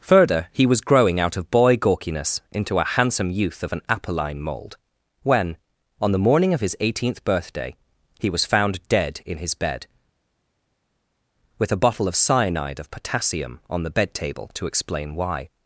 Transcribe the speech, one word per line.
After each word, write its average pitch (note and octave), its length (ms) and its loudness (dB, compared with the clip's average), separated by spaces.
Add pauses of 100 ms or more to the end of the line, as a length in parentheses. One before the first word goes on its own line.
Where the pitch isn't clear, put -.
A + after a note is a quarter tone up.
Further D#3 500 6
he C3 140 4
was B2 160 4
growing G#2+ 380 4
out F2 180 0
of F2 140 -6
boy B2 260 6
gawkiness E2+ 640 -2 (100)
into G2 280 -2
a D#2+ 80 0
handsome A#2+ 420 -2
youth F#2 340 -4
of E2 80 -8
an E2+ 160 -8
Apolline D#2 520 -6
mould, D2 380 -10 (460)
when, G2+ 340 0 (440)
on G#2 100 0
the F#2+ 140 2
morning E3+ 280 4
of C#3 80 -2
his G2 180 -2
eighteenth A2+ 440 -4
birthday, D#2+ 520 -4 (440)
he G#2+ 100 0
was E2+ 160 -2
found G2+ 340 0 (100)
dead E2 360 0
in F2 120 -8
his E2 160 -6
bed, D2 340 -6 (1700)
with A2 140 0
a G2+ 40 0
bottle A2+ 300 2
of F#2 80 -4
cyanide E2 640 0
of D2 120 -14
potassium C#2 680 -6 (100)
on F2 140 -2
the D#2 80 -4
bed G2+ 240 -2
table C#2 380 -8
to - 140 -6
explain D2+ 480 -6
why. E2+ 340 -4 (160)